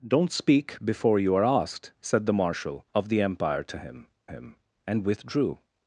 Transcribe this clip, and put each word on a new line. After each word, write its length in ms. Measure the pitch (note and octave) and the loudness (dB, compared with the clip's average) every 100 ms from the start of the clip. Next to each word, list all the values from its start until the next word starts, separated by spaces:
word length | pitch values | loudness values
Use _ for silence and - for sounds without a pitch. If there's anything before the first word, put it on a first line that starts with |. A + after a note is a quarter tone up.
"Don't 260 | A#2 C3+ F3 | 2 2 2
speak 480 | - - C#3+ - - | 0 4 4 2 -6
before 360 | A2 G#2+ A#2+ G#2 | -4 0 2 4
you 160 | F#2+ | 4
are 80 | F#2+ | 2
asked," 480 | A2+ C3 E2 - - _ | 4 2 0 -8 -20 _
said 260 | - A2+ | -2 0
the 60 | G#2+ | 2
marshal 540 | G#2 F2 - D#2 C#2 _ | 2 0 -2 -8 -10 _
of 140 | G#2+ G2+ | -4 0
the 120 | A2 | 0
empire 440 | G2 F#2 D#2+ C#2+ | 0 0 -2 -2
to 120 | D2 F2 | -6 -12
him 300 | F2+ B1+ - _ | -14 -16 -20 _
him 300 | - - A#2+ - _ _ - | -16 -16 -16 -20 _ _ -4
and 180 | A2 | -2
withdrew. 540 | G2 G#2+ A#2+ D3 A2 C#2 _ _ | 0 -2 -2 -2 -2 -4 _ _